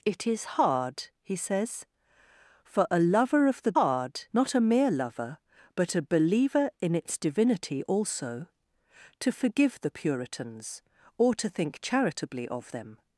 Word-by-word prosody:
"It 210 -1 -2
is 225 -1 -3
hard," 130 0 +1
he 195 - -6
says, 195 +5 -3 0.8
"for - - +1
a 175 -2 +3
lover 240 - +5
of 270 -2 +1
the 225 - 0
hard 130 0 +1
not 255 +4 +2
a 250 - +5
mere 240 +5 +4
lover, 125 +1 -4 0.4
but 180 0 0
a 170 - +1
believer 220 - +3
in 170 -2 0
its 165 - -2
divinity 170 - 0
also 170 - -3 0.7
to 255 - 0
forgive 260 +2 +1
the 150 - -3
Puritans, 125 - -6 0.3
or 240 +1 +4
to 220 - -3
think 165 -7 -5
charitably 155 - -2
of 125 -1 -9
them. 110 -2 -12
175 Hz, 145 wpm, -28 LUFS, -, 0.8 s, lover